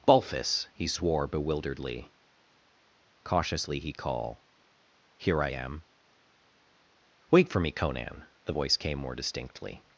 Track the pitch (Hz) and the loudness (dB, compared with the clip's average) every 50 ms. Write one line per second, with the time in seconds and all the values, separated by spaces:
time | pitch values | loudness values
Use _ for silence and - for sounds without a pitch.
0 | - - 135 131 - - - 65 - - - - - - _ - 85 78 - - | 8 8 6 6 6 0 -6 -6 -4 -4 -4 -4 -6 -10 _ -4 -4 -4 -2 0
1 | 85 85 80 73 71 69 - 78 73 78 76 78 76 69 67 69 69 64 62 62 | 0 2 2 2 0 0 -2 -2 0 0 0 0 -2 -4 -6 -4 -6 -6 -6 -6
2 | - - _ _ _ _ _ _ _ _ _ _ _ _ _ _ _ _ _ _ | -10 -14 _ _ _ _ _ _ _ _ _ _ _ _ _ _ _ _ _ _
3 | _ _ _ _ _ - 92 87 82 - 82 76 - - 73 71 71 78 69 - | _ _ _ _ _ 0 0 0 0 0 -4 -6 -4 -4 -6 -6 -6 -6 -8 -6
4 | - 69 64 60 57 57 57 - _ _ _ _ _ _ _ _ _ _ _ _ | -6 -4 -4 -4 -4 -6 -8 -12 _ _ _ _ _ _ _ _ _ _ _ _
5 | _ _ _ _ - 98 82 76 73 69 65 65 64 65 71 82 - _ _ _ | _ _ _ _ 0 2 2 4 2 0 -2 -6 -6 -8 -8 -10 -12 _ _ _
6 | _ _ _ _ _ _ _ _ _ _ _ _ _ _ _ _ _ _ _ _ | _ _ _ _ _ _ _ _ _ _ _ _ _ _ _ _ _ _ _ _
7 | _ _ _ _ _ _ - 180 180 - - 98 85 76 - - 87 73 65 64 | _ _ _ _ _ _ 8 8 8 6 2 0 0 0 0 0 -2 -2 -2 -4
8 | 58 55 - - - - _ _ _ - 78 71 69 69 - - - 78 73 69 | -6 -8 -12 -14 -18 -20 _ _ _ -4 -2 0 0 0 0 -2 0 -4 -4 -2
9 | 69 64 62 64 69 - - - 62 64 - - 50 50 52 50 _ _ _ | -4 -6 -6 -6 -8 -6 -6 -6 -8 -10 -12 -12 -12 -12 -12 -14 _ _ _